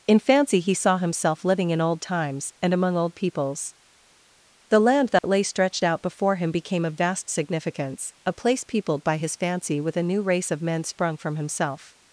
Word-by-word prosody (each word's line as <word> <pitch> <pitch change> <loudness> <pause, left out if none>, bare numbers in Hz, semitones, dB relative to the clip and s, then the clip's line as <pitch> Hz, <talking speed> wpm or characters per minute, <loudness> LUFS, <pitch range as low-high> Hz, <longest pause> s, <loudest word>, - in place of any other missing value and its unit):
In 215 +1 +8
fancy 265 -3 +5
he 190 +2 +1
saw 185 +1 +3
himself 170 -2 -1
living 190 -1 +2
in 165 -1 +1
old 165 0 0
times 150 -6 -4
and 180 0 +2
among 180 -1 +2
old 170 0 -1
peoples. 145 -7 -4 0.9
The 215 -2 +7
land 250 +3 +5
that 185 -3 +3
lay 195 +1 +3
stretched 185 -2 +1
out 165 -2 +1
before 195 +2 0
him 170 -2 -2
became 175 0 -2
of 160 -1 -3
vast 180 +3 -1
significance, 155 -4 -4
a 185 - 0
place 245 +8 0
peopled 165 - -2
by 160 -1 +1
his 155 0 -3
fancy 180 -5 -2
with 165 +3 -4
a 175 - +1
new 190 +4 0
race 180 -1 0
of 165 -1 -3
men 165 -1 -2
sprung 165 -2 -2
from 155 -1 -6
himself. 150 -1 -4
175 Hz, 200 wpm, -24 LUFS, 160-190 Hz, 0.9 s, In